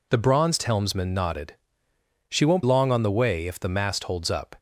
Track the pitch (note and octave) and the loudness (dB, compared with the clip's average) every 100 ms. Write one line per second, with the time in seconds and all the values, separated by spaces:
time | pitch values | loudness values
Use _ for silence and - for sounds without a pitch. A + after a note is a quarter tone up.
0 | _ A#2+ B2+ C#3 E3 D#3+ - G#2+ G2+ G2 | _ 0 4 2 2 0 0 0 0 -2
1 | F#2 F#2+ F2 D2+ D2 - _ _ _ _ | -2 -2 -2 -4 -10 -16 _ _ _ _
2 | _ _ _ - D3+ F3+ B2+ B2+ C3+ A#2+ | _ _ _ 0 2 4 4 4 4 2
3 | A2 G2+ B2 E2+ E2+ - F#2+ F#2+ G2+ - | 2 2 0 0 -4 -6 -4 -2 -2 -4
4 | - F2+ E2 E2+ C2+ - | -6 -6 -4 -4 -6 -16